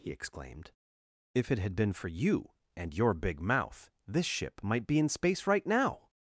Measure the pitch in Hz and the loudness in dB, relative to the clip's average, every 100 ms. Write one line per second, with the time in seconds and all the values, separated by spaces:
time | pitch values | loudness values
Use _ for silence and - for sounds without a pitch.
0 | 87 69 - 90 65 64 - _ _ _ | -8 -8 -8 -8 -10 -12 -14 _ _ _
1 | _ _ _ 123 120 123 98 92 107 92 | _ _ _ -2 0 0 0 2 0 0
2 | 90 82 170 135 - _ _ 82 87 76 | -6 -2 0 0 -2 _ _ -10 -6 2
3 | 117 85 90 71 90 131 - - - _ | 2 4 -2 -2 0 0 0 -10 -20 _
4 | - 131 175 - 69 - 98 117 117 147 | -4 -2 -2 -4 -6 -6 0 0 2 2
5 | 151 - 175 190 - 202 - 226 269 - | 4 2 2 2 2 2 2 0 0 -4
6 | _ _ | _ _